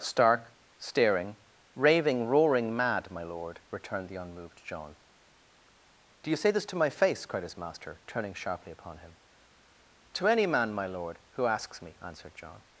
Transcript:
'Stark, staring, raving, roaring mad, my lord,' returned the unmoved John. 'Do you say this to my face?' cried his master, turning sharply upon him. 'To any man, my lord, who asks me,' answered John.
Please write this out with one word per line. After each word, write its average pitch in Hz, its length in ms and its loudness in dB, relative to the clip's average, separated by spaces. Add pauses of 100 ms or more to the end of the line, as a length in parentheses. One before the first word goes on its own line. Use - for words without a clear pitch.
'Stark, 117 500 4 (260)
staring, 104 580 2 (400)
raving, 143 520 4
roaring 127 480 4
mad, 117 360 0
my 87 120 -6
lord,' 85 360 -8 (100)
returned 98 400 -6
the 98 60 -12
unmoved 87 480 -12
John. 78 320 -10 (1300)
'Do - 80 -6
you 160 40 4
say 208 160 4
this 202 140 -2
to - 100 -10
my 160 140 2
face?' 175 360 2
cried 95 180 -4
his 85 140 -12
master, 82 500 -10
turning 104 260 -6
sharply 90 380 -8
upon 80 280 -16
him. 82 160 -20 (1000)
'To 190 140 0
any 226 180 6
man, 123 280 2
my 98 140 -2
lord, 87 320 -6 (120)
who 127 140 0
asks 110 360 -2
me,' 82 200 -14
answered 90 340 -14
John. - 260 -16 (200)